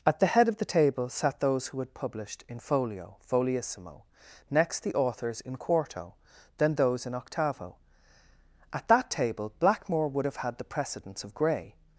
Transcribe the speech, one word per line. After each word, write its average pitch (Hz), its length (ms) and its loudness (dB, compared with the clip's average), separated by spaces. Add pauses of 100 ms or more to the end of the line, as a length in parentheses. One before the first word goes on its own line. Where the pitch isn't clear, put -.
At 156 160 2
the 196 60 8
head 233 220 4
of 220 100 -2
the - 80 -4
table 139 440 2
sat - 320 -2
those 135 260 2
who 131 120 -6
had 127 140 -8
published 107 560 -8
in 120 80 -10
folio, 107 640 -2
foliissimo; 123 840 -2 (440)
next 156 300 2
the - 160 -6
authors 120 460 -2
in 127 160 -10
quarto; 135 580 -2 (420)
then 156 160 2
those 127 320 2
in 123 80 -6
octavo. 123 640 -4 (960)
At - 140 -8
that 240 240 4
table 110 480 -2
Blackmore 170 480 2
would 139 180 -2
have 139 140 -4
had 120 200 -6
the 127 60 -8
precedence - 640 -8
of 104 80 -14
Gray. 127 420 -2 (220)